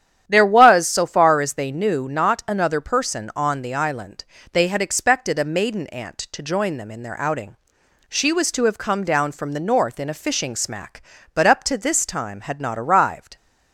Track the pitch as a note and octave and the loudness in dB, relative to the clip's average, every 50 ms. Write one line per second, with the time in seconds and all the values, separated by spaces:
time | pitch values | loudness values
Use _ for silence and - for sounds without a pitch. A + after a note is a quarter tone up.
0 | _ _ _ _ _ _ G3+ G#3+ G#3 G3+ G3+ A#3 B3+ B3 G3 F3 E3 - - F#3+ | _ _ _ _ _ _ 4 4 6 6 8 10 10 10 10 6 2 0 -2 -2
1 | F3 - - F3+ E3 D#3+ D#3 D3 C#3+ C#3 - - C#3 C3+ C3+ D#3+ G3+ A3 F3 C3+ | -2 0 4 4 6 6 6 4 0 -4 -4 -6 -6 -6 -4 -2 -2 -2 -2 -2
2 | C3 C3 C#3 D#3 E3 G3 A#3 - - - G#3 G3 F3+ D#3+ D#3 D3+ - - B3 B3+ | -4 -4 -2 0 0 0 0 -2 -4 -6 -2 0 0 0 0 -2 -2 -2 -2 -2
3 | B3+ - - B2 G#2+ A2 - - D3 D3 C#3+ C#3 B2 B2 B2+ C#3 D#3 D3+ C#3 A#2+ | -2 -2 -6 -8 -8 -8 -6 -4 -2 -2 -2 -4 -6 -6 -4 -2 -2 -2 -4 -6
4 | G2+ F#2+ G#2 - - _ _ - - - - E3+ F3 F3+ G3 G3+ G3 - - - | -10 -12 -16 -20 -20 _ _ -20 -20 -4 0 0 0 0 0 -4 -4 -2 -4 -2
5 | _ A#3+ B3+ C4 _ F#3+ D3+ D3 D3 D3+ D#3+ F3 G3+ A#3+ G#3+ G3+ C#3+ - - B2 | _ 2 0 2 _ -4 -2 -2 -2 -2 -2 -2 -2 -2 -4 -6 -8 -8 -10 -12
6 | A2 F2 - - - _ - - D3+ C#3+ E3+ G3 G#3+ G3 D#3 B2+ G#2 G#2+ A2 A2+ | -12 -12 -12 -14 -14 _ -14 -14 -8 -4 -4 -2 -2 -4 -6 -8 -10 -12 -12 -12
7 | A#2+ A#2+ G#2+ - C#3 D3+ D#3 C3 G#2 G#2 A2+ _ _ _ _ _ _ _ _ _ | -12 -12 -8 -6 -4 -4 -4 -4 -6 -12 -18 _ _ _ _ _ _ _ _ _
8 | _ _ - - - D4 E4 F4+ D#4+ - - - A#3+ A3 G#3 - - - G3 G3 | _ _ -6 -2 -2 0 0 0 -2 -2 -2 0 0 0 0 -2 -4 -4 -2 -2
9 | G3 E3+ D#3 D3 D3 D3 C#3+ - D#3 C#3+ C#3+ D3 E3 G3+ A#3+ B3+ D3 A#2 - - | 0 0 2 2 0 0 -4 -8 -8 -6 -6 -6 -2 0 0 0 0 -2 -4 -8
10 | C#3+ D3 D#3 - - D4+ - - - C3 A#2 - - - A#2 G2+ E2+ - _ - | -8 -8 -8 -6 -6 -6 -4 -4 -6 -6 -6 -6 -6 -6 -8 -14 -14 -16 _ -20
11 | _ _ - - - _ _ - E3 G3 C4+ - - - C#4 G#3 - C#4+ E4 - | _ _ -20 -20 -20 _ _ 2 4 4 4 4 2 -6 -6 -2 -2 -2 -2 -2
12 | - - - D#3 A#2+ G#2 G2+ G2+ - - C#3+ C#3+ C#3 B2 A2+ A2+ A#2 D3 F#3 F#3+ | -4 -4 -6 -8 -8 -8 -10 -12 -10 -10 -8 -6 -4 -6 -4 -4 0 4 4 4
13 | D#3 A2 E2 C#2+ _ _ - _ _ _ _ _ _ _ | 4 4 -2 -10 _ _ -20 _ _ _ _ _ _ _